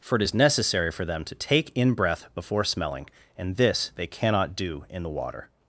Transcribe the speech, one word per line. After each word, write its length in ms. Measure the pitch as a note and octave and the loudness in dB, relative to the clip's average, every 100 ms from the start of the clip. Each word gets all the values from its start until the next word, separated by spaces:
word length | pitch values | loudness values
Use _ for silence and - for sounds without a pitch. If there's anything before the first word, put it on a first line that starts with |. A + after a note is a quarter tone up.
For 140 | - | 0
it 80 | A#2 | 0
is 120 | G2 | 2
necessary 560 | A2 C#3+ C3+ A2 F#2+ E2+ | 4 4 4 0 0 0
for 160 | - F2 | -2 -4
them 180 | E2 D#2 | -4 -8
to 100 | - | -12
take 360 | - D3 D3+ - | 2 2 2 2
in 160 | B2+ | 2
breath 340 | G#2+ F2+ D#2+ - | 4 0 0 -6
before 300 | - E2+ G#2 | -12 -2 0
smelling 440 | G2+ - D#2 C2+ C#2 _ _ - | 0 -2 -4 -6 -12 _ _ -8
and 200 | F#2 F#2+ | -6 2
this 340 | A#2+ F#2+ - - | 4 4 -4 -6
they 120 | F2 | -8
cannot 480 | - A2+ G#2 E2 F#2 | 0 2 2 0 -2
do 300 | F#2 D2 - | -6 -6 -10
in 140 | F2+ | -8
the 60 | E2+ | -6
water. 400 | C#2+ B1+ B1 - _ | -6 -6 -10 -16 _